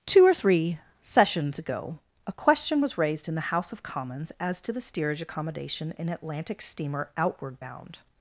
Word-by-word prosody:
Two 385 -2 +10
or 375 - +9
three 170 - +2 0.2
Sessions 165 -9 +4
ago 160 0 -7 0.3
a - - -4
question 300 - +4
was 285 -8 0
raised 155 0 0
in 160 - -3
the 160 - -2
House 170 +4 -1
of 230 - -11
Commons 130 +5 -7
as 180 +1 -3
to 230 - -4
the 250 +1 -6
steerage 155 -7 -3
accommodation 160 0 -5
in 165 +2 -4
Atlantic 160 +4 -7
steamer 145 -2 -5
outward 135 -6 -3
bound. 130 0 -14
165 Hz, 175 wpm, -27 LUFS, 155-200 Hz, 0.3 s, Two